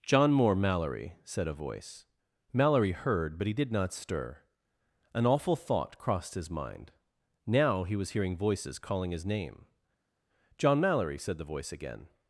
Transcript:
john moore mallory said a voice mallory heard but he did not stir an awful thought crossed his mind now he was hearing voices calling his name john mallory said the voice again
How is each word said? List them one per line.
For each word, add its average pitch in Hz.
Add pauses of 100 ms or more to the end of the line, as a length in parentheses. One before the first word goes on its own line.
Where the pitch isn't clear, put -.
john 143
moore 120
mallory 85
said -
a 78
voice 67 (460)
mallory 127
heard 82
but 98
he 107
did 127
not 98
stir 65 (760)
an 117
awful 147
thought -
crossed 98
his 85
mind 67 (540)
now 113
he 95
was 98
hearing 92
voices 95
calling 92
his 85
name 92 (920)
john 143
mallory 123
said 85
the 78
voice 73
again 67 (200)